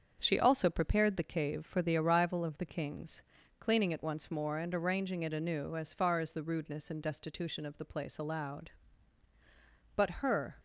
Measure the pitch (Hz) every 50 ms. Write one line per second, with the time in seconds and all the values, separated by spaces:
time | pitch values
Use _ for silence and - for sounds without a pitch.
0 | _ _ _ - - - - - - 247 269 - - 175 - - 160 - - 208
1 | 214 214 190 185 165 - - 165 147 143 156 156 160 - - 185 170 170 165 160
2 | 156 165 170 170 175 170 180 175 170 160 147 - 175 - - - 151 143 147 80
3 | - 165 - - _ _ _ - - _ _ _ - - 220 226 208 175 165 -
4 | - 156 151 156 - - 165 151 151 151 151 156 165 175 175 170 165 180 185 190
5 | 190 185 185 175 165 160 156 156 160 170 165 147 143 156 165 160 160 - - -
6 | 185 175 170 165 165 156 - 165 151 160 165 160 156 - 147 151 - - 165 156
7 | 147 156 147 - - 160 - - 170 165 - 156 151 147 143 - 151 _ - 151
8 | 143 - - - 151 151 160 160 147 139 143 156 170 - - - - - - _
9 | _ _ _ _ _ _ _ _ _ - - - - - - _ _ _ - -
10 | 202 185 170 - - 269 220 151 135 123 - -